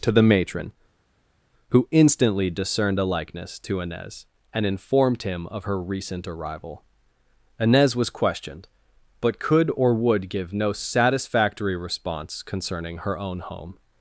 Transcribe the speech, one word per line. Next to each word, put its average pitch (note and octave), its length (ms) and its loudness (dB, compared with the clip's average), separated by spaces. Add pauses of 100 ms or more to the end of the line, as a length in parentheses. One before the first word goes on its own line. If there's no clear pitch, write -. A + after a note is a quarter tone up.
to A#2 100 2
the A2 120 8
matron, F#2+ 500 4 (960)
who B2 220 4
instantly A#2+ 580 4
discerned F#2+ 500 -2
a F#2+ 60 0
likeness F2 540 -6
to F#2+ 200 -4
Inez F2+ 460 -10 (280)
and A2 120 -2
informed B2 580 0
him F2 240 -6
of G2 180 -10
her G2 160 -2
recent F#2 460 -6
arrival. D#2 560 -10 (760)
Inez A#2+ 360 4
was A#2+ 140 -2
questioned, F2 580 -4 (520)
but A#2 200 -2
could D#3 360 2
or B2 200 2
would A2 340 2
give F#2 240 -6
no G#2 200 0
satisfactory A2+ 1040 0
response F2 680 -8
concerning E2+ 560 -6
her F#2+ 180 -4
own F#2 220 -6
home. F2 360 -12 (260)